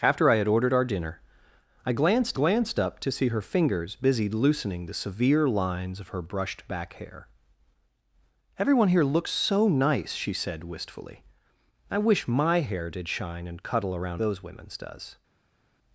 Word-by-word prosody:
After - - +5
I 115 - +6
had 105 -1 0
ordered 115 +4 +3
our 130 0 +4
dinner, 85 -8 -5 0.6
I 125 - +1
glanced 195 - +2
glanced 205 - +1
up - - -1
to 135 - -2
see 130 0 0
her 115 -3 -2
fingers 100 - 0
busied 120 -5 +1
loosening 110 - 0
the - - -10
severe 130 +10 +2
lines 95 -3 -2
of 95 - -13
her 90 -1 -6
brushed 95 +3 -6
back - - -7
hair. - - -15 1.3
"Everyone 255 -7 +4
here 180 -3 +5
looks 155 +5 0
so 210 +2 +3
nice," 145 -4 +2
she - - -3
said 80 +1 -4
wistfully. 85 -1 -11 0.7
"I 205 - +1
wish 210 - +3
my 155 +8 +3
hair 90 - -5
did 85 +1 -9
shine 85 -1 -5
and 85 0 -11
cuddle 100 -6 -2
around 90 +2 -5
those 105 -3 -2
women's - - -12
does. - - -13
115 Hz, 165 wpm, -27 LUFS, 90-150 Hz, 1.3 s, I